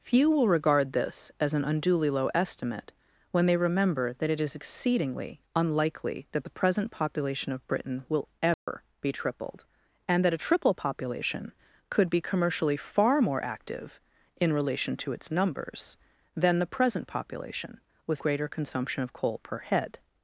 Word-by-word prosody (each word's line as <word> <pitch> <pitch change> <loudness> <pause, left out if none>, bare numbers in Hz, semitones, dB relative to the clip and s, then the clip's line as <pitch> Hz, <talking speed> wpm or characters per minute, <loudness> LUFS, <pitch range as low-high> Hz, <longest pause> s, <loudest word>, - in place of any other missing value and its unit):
Few 260 +5 +5
will 295 -6 +5
regard 145 -6 +4
this - - -2
as 150 0 +1
an 145 -1 +2
unduly 155 +2 +2
low 135 -1 +1
estimate 165 -9 -2 0.4
when 175 -1 +4
they 175 0 +6
remember 175 -8 +2
that 155 +5 -1
it 155 -1 0
is 150 0 -2
exceedingly 150 - -2
unlikely 155 -3 0
that 150 - -2
the - - -11
present 200 +4 +1
population 140 -5 -2
of 130 0 -9
Britain 130 0 -3
will 155 -3 0
ever 165 0 0 0.2
be 140 - -1
tripled, - - -6 0.4
and 180 0 +4
that 175 - +5
a 165 - -1
triple 340 - +3
population - - -4 0.4
could 200 -5 +4
be 175 0 +3
commercially 175 -4 +1
far 225 - +3
more 140 - +2
active - - -8 0.4
(in 170 -2 +3
relation 145 -3 0
to 135 - -4
its 120 - -10
numbers) 175 0 -2 0.4
than 175 +1 +4
the 180 - +2
present 235 - 0
population, - - -7 0.3
with 160 -3 -2
greater 150 0 0
consumption 135 -4 -3
of 125 - -9
coal - - -2
per - - -7
head. - - -1
160 Hz, 160 wpm, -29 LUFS, 145-180 Hz, 0.4 s, they